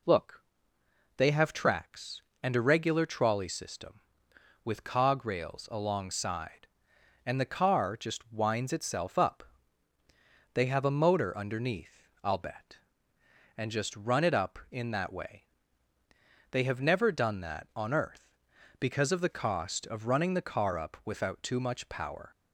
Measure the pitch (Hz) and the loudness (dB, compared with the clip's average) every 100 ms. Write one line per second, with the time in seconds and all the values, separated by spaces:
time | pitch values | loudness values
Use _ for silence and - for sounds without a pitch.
0 | - 147 - - _ _ _ _ _ _ | 6 4 4 -20 _ _ _ _ _ _
1 | _ - 131 147 160 - 135 87 - - | _ 2 4 4 2 4 2 2 -4 -16
2 | - - _ _ 127 120 120 160 160 160 | -14 -16 _ _ 0 2 4 4 4 0
3 | 160 - 120 104 92 - - - 90 - | 0 2 4 4 -2 -8 -10 -14 -16 -18
4 | _ _ _ - _ _ - 107 - 127 | _ _ _ -20 _ _ -6 -6 -2 4
5 | 135 139 113 90 80 - - 110 104 101 | 4 2 -2 -4 -6 -10 -8 -4 -2 -2
6 | 92 - 101 85 82 - - _ _ _ | -4 -4 -4 -4 -8 -14 -20 _ _ _
7 | _ _ - 131 131 - 185 175 95 113 | _ _ -4 -2 -2 2 4 4 2 -4
8 | 113 - - 110 107 113 127 160 - 98 | -8 -8 -10 0 2 2 -2 -4 -4 -4
9 | 95 - 160 - - _ _ _ _ _ | -2 2 2 0 -20 _ _ _ _ _
10 | _ _ _ _ _ - 127 135 139 143 | _ _ _ _ _ 0 2 2 2 4
11 | 160 180 101 104 101 110 123 95 - - | 6 4 0 -2 -4 -2 -2 -4 -10 -20
12 | _ _ 101 95 82 - _ - _ _ | _ _ -2 -2 -4 -12 _ -20 _ _
13 | _ _ _ _ _ - 110 107 101 110 | _ _ _ _ _ -8 -4 -4 -4 -6
14 | 104 127 170 127 95 - - 131 120 104 | 0 2 4 2 0 -6 -12 -6 -4 -4
15 | 92 92 82 - _ _ _ _ _ _ | -4 -6 -10 -12 _ _ _ _ _ _
16 | _ _ _ _ _ 131 127 123 143 185 | _ _ _ _ _ -2 0 2 2 4
17 | 226 156 117 101 85 78 - - 110 151 | 2 2 0 0 -8 -10 -10 -6 -2 0
18 | 95 - _ _ _ _ - _ 127 - | -2 -10 _ _ _ _ -20 _ -2 0
19 | 143 180 175 - 117 92 80 - - 110 | 0 2 -2 0 0 0 -2 -8 -6 -6
20 | 113 135 180 185 - 120 101 87 80 - | 0 0 2 -2 -2 0 0 0 -6 -8
21 | - 101 98 95 - 127 127 120 - - | -10 -4 -4 -4 -4 -2 -2 -6 -10 -8
22 | 76 - - _ _ | -8 -8 -16 _ _